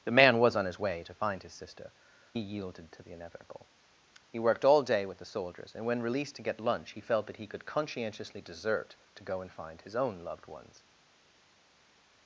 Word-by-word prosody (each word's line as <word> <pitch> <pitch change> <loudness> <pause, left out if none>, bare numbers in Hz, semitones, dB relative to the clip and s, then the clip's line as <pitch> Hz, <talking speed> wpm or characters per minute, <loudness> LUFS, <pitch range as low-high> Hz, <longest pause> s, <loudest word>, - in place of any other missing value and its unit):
"The 120 +4 +5
man 130 -4 +11
was 120 -1 +6
on 100 - +2
his 90 -1 -6
way 85 0 -2
to 90 - -15
find 95 0 -3
his - - -17
sister, - - -16 0.4
yielded 95 -6 -8
to - - -19
the - - -20
inevitable. 85 0 -16 0.6
He - - -9
worked 115 -1 +2
all 145 +1 +9
day 105 -5 +2
with 95 - -9
the 90 - -16
soldiers, 90 0 -8
and 110 - -10
when 120 0 -1
released 135 +4 -2
to 115 - -12
get 110 - -4
lunch 120 +1 -1
he 110 - -13
felt 105 0 0
that - - -13
he 110 -2 -11
could - - -12
conscientiously 130 -8 -5
desert - - -4 0.2
to - - -18
go 95 - -5
and 95 0 -13
find 80 0 -14
his 95 - -14
own 120 -10 -1
loved 85 - -11
ones." - - -18
110 Hz, 205 wpm, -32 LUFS, 90-120 Hz, 0.6 s, man